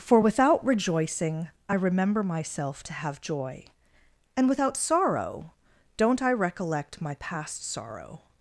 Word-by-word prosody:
For 235 -2 +7
without 260 +9 +5
rejoicing 165 -7 0 0.2
I 200 - +1
remember 190 +2 +2
myself 155 -5 -4
to - - -10
have 145 -3 -6
joy; 135 -5 -6 0.7
and 260 0 +5
without 270 0 +2
sorrow 335 +6 +1 0.4
don't 240 +4 +4
I 255 -1 +3
recollect 175 -9 -2
my 145 -3 -5
past 155 +1 -7
sorrow. - - -9
185 Hz, 130 wpm, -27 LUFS, 160-250 Hz, 0.7 s, For